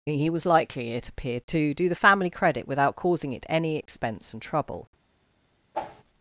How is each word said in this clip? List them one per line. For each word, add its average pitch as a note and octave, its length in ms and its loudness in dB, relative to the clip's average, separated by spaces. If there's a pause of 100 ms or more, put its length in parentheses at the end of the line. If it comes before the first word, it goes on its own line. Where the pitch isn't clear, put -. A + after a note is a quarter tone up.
He D3+ 260 0
was E3 160 0
likely, C3 460 2
it A#2+ 140 -4
appeared, B2 400 -6
to D3+ 280 0
do F3+ 120 0
the F3 80 0
family G3 360 4
credit D#3 360 0
without C#3 300 2
causing D#3 380 0
it - 160 -12
any D#3+ 280 0
expense - 560 -4
and A2+ 100 -10
trouble. - 460 -4 (1300)